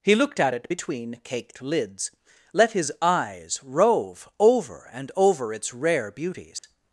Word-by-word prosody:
He 205 0 +6
looked 280 +4 +1
at 130 -2 +3
it 120 - -7
between 120 -8 -6
caked 120 0 -9
lids 115 - -3 0.4
let 225 +2 +6
his 175 -9 -1
eyes 100 - 0
rove 135 - +2
over 225 +2 +3
and 130 +3 -11
over 190 - +3
its 110 +3 -6
rare 135 -6 0
beauties. 180 - -9
150 Hz, 145 wpm, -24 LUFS, 120-195 Hz, 0.4 s, He